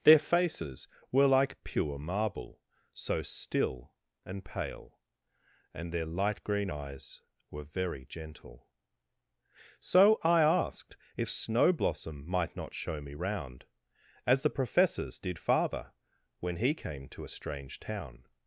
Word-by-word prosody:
Their 155 0 +11
faces 155 - 0 0.2
were 140 +2 +6
like 135 0 +3
pure 70 -2 -2
marble, 90 - -3 0.3
so - - -2
still 60 -1 -1 0.3
and 95 +1 -6
pale, 90 - -7 0.7
and 85 0 -6
their 85 -1 -1
light 100 +6 -1
green 100 -1 0
eyes 70 -5 -6 0.3
were 75 0 -6
very 75 -3 -4
gentle. 75 -7 -11 1.1
So 205 +4 +6
I 165 0 +6
asked 160 +4 +2 0.2
if - - -1
Snow 120 +11 +4
blossom 80 - -2
might 90 -1 -1
not - - -7
show 75 - -4
me 70 0 -9
round, 80 -7 -4 0.6
as 130 +2 +5
the - - +4
Professors 130 -5 +2
did 90 -3 -5
Father - - +1 0.5
when 90 -1 -3
he 130 +6 +3
came 70 - -7
to - - -9
a - - -8
strange 70 -2 -6
town. 85 - -7
90 Hz, 135 wpm, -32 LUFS, -, 1.1 s, Their